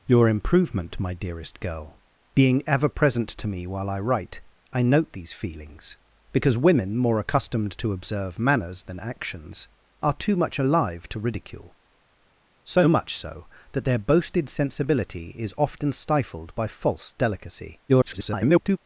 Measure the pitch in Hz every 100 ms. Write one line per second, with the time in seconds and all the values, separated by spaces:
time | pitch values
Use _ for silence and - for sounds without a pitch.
0 | - 120 113 107 - 180 180 98 82 -
1 | 92 90 92 82 80 - 95 80 73 -
2 | _ _ _ - 131 127 - 139 143 -
3 | 147 117 107 - 104 92 90 98 98 98
4 | 107 120 - - - _ _ 127 120 143
5 | 160 98 82 - 87 80 73 76 - -
6 | _ _ _ 135 143 113 156 156 95 113
7 | 120 110 - 139 - 113 104 - 113 95
8 | - 104 95 90 123 143 87 92 - 90
9 | 110 - - 90 78 92 - _ _ _
10 | 151 139 - 185 147 - 135 165 110 85
11 | - 110 113 104 - - - _ _ _
12 | _ _ _ _ _ _ - 180 170 143
13 | - - 80 80 - - - 135 131 123
14 | 101 165 - 180 139 - 143 - 135 139
15 | 95 90 85 - 113 - 147 - 147 131
16 | - 151 - 82 82 - 110 - 143 90
17 | - - 117 95 - - 82 - - 131
18 | - - - 107 113 170 - 196